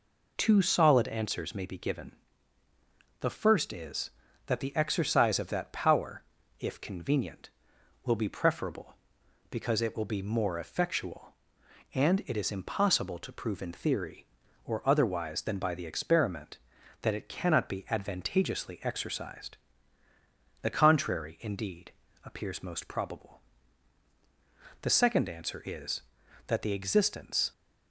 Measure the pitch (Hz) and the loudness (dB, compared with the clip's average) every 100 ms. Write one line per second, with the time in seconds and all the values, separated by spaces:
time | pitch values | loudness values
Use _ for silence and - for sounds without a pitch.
0 | _ _ _ - - 208 - - 156 131 | _ _ _ -2 6 6 6 6 8 8
1 | 110 113 107 - 80 101 92 92 101 85 | 4 -2 -4 -4 -6 -6 -6 -4 -4 -4
2 | 76 - _ _ _ _ _ _ _ _ | -8 -16 _ _ _ _ _ _ _ _
3 | _ _ 127 - 214 202 - 90 78 - | _ _ -4 0 4 4 2 -6 -8 -8
4 | - _ _ _ - 127 135 156 151 - | -10 _ _ _ -4 -2 0 -2 0 0
5 | 151 143 117 101 95 98 - - 160 143 | 2 4 4 2 -2 -4 -4 0 4 4
6 | 82 - _ _ _ _ 107 - - 92 | 2 -12 _ _ _ _ -6 -6 -10 -6
7 | 87 143 92 - - _ _ _ _ _ | 0 0 0 -10 -20 _ _ _ _ _
8 | - 110 104 - 131 - 92 80 - - | -2 0 0 2 0 0 -8 -8 -14 -20
9 | _ _ _ _ _ 120 - 110 113 113 | _ _ _ _ _ -6 -2 0 0 -2
10 | 107 104 101 117 104 85 80 - 170 - | -4 -2 0 0 0 -2 -6 -2 -2 -2
11 | 90 - - _ _ _ _ - _ 135 | -6 -10 -16 _ _ _ _ -20 _ 0
12 | 147 190 - 110 - 98 - - 202 - | 2 2 0 -4 -2 -4 -6 0 2 2
13 | 92 87 - - 120 98 90 85 156 117 | -2 -6 -10 -6 -4 -2 -6 -2 0 0
14 | 85 - _ _ _ _ - 110 135 147 | -2 -10 _ _ _ _ -4 -2 2 4
15 | 117 90 80 78 - 101 92 87 85 - | 4 2 -4 -4 -2 -2 -2 -2 -6 -8
16 | - 165 117 80 73 - _ _ - - | 2 4 4 -2 -10 -20 _ _ -20 -2
17 | 120 104 - - 180 147 - 95 - 110 | -2 -2 -6 -2 4 4 2 -8 -2 -2
18 | 98 92 - 190 165 - - 90 127 - | -2 -6 0 0 2 -2 -6 -6 -6 -4
19 | - - 85 - - - _ _ _ _ | -8 -8 -10 -12 -16 -18 _ _ _ _
20 | _ _ _ _ _ _ 113 - 151 156 | _ _ _ _ _ _ -6 4 4 4
21 | - 87 76 - 107 101 104 85 - _ | 0 -4 -4 -8 -8 -4 -6 -8 -16 _
22 | _ _ - - 101 92 92 85 - - | _ _ -16 -6 -6 -6 -6 -8 -6 -4
23 | 95 87 - - _ _ _ _ _ _ | -4 -8 -14 -20 _ _ _ _ _ _
24 | _ _ _ _ _ _ - - - - | _ _ _ _ _ _ -20 -6 0 4
25 | 240 170 101 85 - 85 - 82 73 - | 4 4 0 -4 -8 -8 -8 -8 -8 -10
26 | - _ _ - - 113 110 101 95 208 | -10 _ _ -20 -2 -2 0 -2 2 2
27 | 202 - - - - _ _ _ _ | 2 -4 -6 -4 -4 _ _ _ _